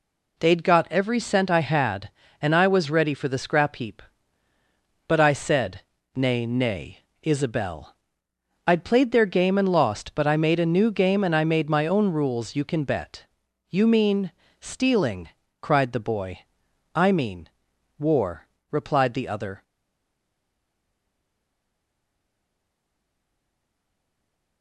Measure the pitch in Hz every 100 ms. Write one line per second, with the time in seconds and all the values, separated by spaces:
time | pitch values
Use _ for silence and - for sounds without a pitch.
0 | _ _ _ _ 165 175 175 170 - 170
1 | 196 240 - 196 190 170 135 156 123 98
2 | - _ _ _ 151 160 190 190 143 160
3 | 151 139 143 131 - 151 147 - 110 -
4 | - _ _ _ _ _ _ _ _ _
5 | - 160 151 139 - 147 101 - _ _
6 | _ 131 131 120 117 123 123 92 65 -
7 | _ _ 160 143 135 117 95 80 - _
8 | _ _ _ _ _ _ - 175 - 240
9 | 262 233 214 180 185 196 190 175 120 101
10 | - - 147 151 156 165 165 175 226 196
11 | 185 202 190 156 156 160 151 151 156 202
12 | 202 156 143 120 113 139 143 165 135 104
13 | 78 - _ _ _ _ _ 175 226 226
14 | 208 202 190 _ _ _ - - 262 240
15 | 139 92 85 _ _ _ - 143 131 123
16 | 107 107 95 92 _ _ _ _ _ 156
17 | 190 185 117 90 80 _ _ _ _ _
18 | 147 147 92 85 _ _ _ 147 - 143
19 | 131 127 95 104 107 95 _ _ _ _
20 | _ _ _ _ _ _ _ _ _ _
21 | _ _ _ _ _ _ _ _ _ _
22 | _ _ _ _ _ _ _ _ _ _
23 | _ _ _ _ _ _ _ _ _ _
24 | _ _ _ _ _ _